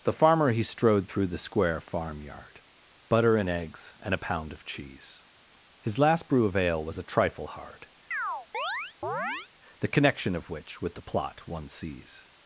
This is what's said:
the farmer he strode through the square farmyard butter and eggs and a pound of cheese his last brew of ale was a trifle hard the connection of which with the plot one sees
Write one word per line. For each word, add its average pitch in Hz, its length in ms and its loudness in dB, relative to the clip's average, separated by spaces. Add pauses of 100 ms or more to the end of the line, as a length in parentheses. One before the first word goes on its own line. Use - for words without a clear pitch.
the 107 100 2
farmer 156 380 6
he 110 120 2
strode 104 460 4
through 98 200 0
the 87 100 -4
square 82 440 0
farmyard 76 800 -8 (480)
butter 113 260 6
and 101 140 2
eggs 85 500 -6
and 95 160 -2
a - 80 -6
pound 80 300 -4
of 73 100 -16
cheese - 640 -14 (560)
his 110 180 -4
last 160 300 4
brew 127 160 6
of 95 100 0
ale 85 300 2
was 82 120 -6
a - 120 -8
trifle 85 380 2
hard - 420 -14 (1900)
the - 100 -2
connection 135 420 2
of 82 160 -6
which - 300 -12
with - 160 -4
the - 60 -14
plot - 440 -4
one 78 220 -10
sees - 600 -12 (160)